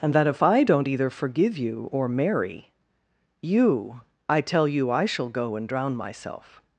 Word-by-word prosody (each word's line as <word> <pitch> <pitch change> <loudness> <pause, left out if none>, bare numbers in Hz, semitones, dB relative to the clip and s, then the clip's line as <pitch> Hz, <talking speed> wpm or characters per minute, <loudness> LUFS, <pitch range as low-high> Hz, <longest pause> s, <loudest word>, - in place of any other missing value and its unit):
'And 155 -1 0
that 150 0 +5
if 145 -1 -1
I 240 +10 +6
don't 140 - +3
either 135 -1 0
forgive 150 - -1
you 115 0 -6
or 135 -2 -1
marry, 130 +4 -2 0.7
you?' 175 - +1 0.3
'I 150 0 +4
tell 155 +1 +1
you 140 -3 -1
I 155 +12 +1
shall 130 - -3
go 115 -2 -4
and 110 +1 -7
drown 130 0 -3
myself. 110 -4 -12
135 Hz, 175 wpm, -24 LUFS, 125-155 Hz, 0.7 s, I